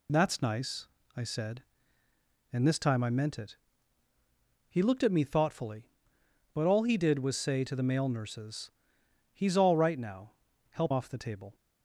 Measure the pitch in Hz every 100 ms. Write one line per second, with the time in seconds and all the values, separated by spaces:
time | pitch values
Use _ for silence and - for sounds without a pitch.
0 | - 151 190 - 120 107 135 - - _
1 | _ - 117 - 110 123 _ _ _ _
2 | _ _ _ _ _ 123 135 160 156 127
3 | 120 123 147 131 104 - _ _ _ _
4 | _ _ _ _ _ _ _ 175 208 254
5 | 240 175 139 156 156 - 113 107 - _
6 | _ _ _ _ _ 151 165 208 233 226
7 | 165 139 135 127 - 135 131 131 127 131
8 | 135 117 107 - 110 - - _ _ _
9 | _ _ _ _ 196 185 185 160 160 151
10 | 113 95 104 _ _ _ _ - 165 135
11 | - 123 - 101 98 _ _ _